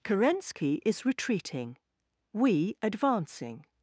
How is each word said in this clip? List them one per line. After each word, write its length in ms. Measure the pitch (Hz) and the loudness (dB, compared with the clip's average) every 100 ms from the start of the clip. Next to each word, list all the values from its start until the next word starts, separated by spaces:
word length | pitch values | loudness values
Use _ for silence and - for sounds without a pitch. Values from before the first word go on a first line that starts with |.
Kerensky 760 | - 202 254 381 - - 143 147 | 0 2 4 2 -6 -2 0 2
is 200 | 220 - | 0 0
retreating, 720 | 254 - - 202 - 139 120 123 _ _ _ _ _ | -2 -2 0 -2 -2 -8 -8 -12 _ _ _ _ _
we 440 | 208 262 165 180 - | 2 4 4 2 -2
advancing. 840 | 214 208 277 233 156 - 120 113 - _ | -4 0 0 0 -4 -10 -12 -12 -18 _